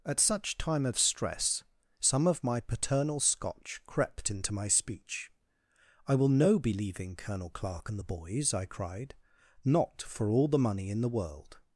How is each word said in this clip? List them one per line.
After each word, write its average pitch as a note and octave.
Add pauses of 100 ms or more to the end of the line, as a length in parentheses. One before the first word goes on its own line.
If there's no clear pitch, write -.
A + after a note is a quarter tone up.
At C#3+
such -
time D3+
of B2
stress - (360)
some C#3
of F3
my A#2+
paternal C#3
Scotch -
crept -
into G2
my G#2
speech. - (760)
"I C#3
will C3+
no D#3
be A#2+
leaving F#2+
Colonel F#2
Clark F#2
and G#2+
the G2
boys," F#2
I F#2+
cried, G2 (500)
"not C#3+
for -
all B2+
the D3
money G2+
in A2
the B2
world." E2 (180)